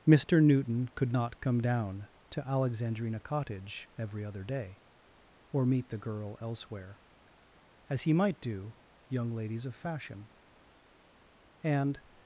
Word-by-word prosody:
Mister 155 +2 +9
Newton 135 -5 +6
could 130 -3 +1
not 120 -2 0
come 120 -3 +2
down 105 -5 -1 0.2
to 150 -5 -5
Alexandrina 115 -4 -1
Cottage 105 -7 -5
every 105 -2 -6
other 105 -2 -9
day, 100 -4 -6 0.7
or 140 -2 +2
meet 125 0 +2
the 115 - -5
girl 105 -1 -7
elsewhere, 105 -4 -9 0.9
as 135 -3 -1
he 160 - +5
might 195 +3 +4
do 110 -4 -6 0.4
young 120 -3 -1
ladies 115 +2 -5
of 130 -3 -7
fashion. 130 - -8 1.3
And 140 -2 +1
120 Hz, 125 wpm, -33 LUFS, 110-135 Hz, 1.3 s, Mister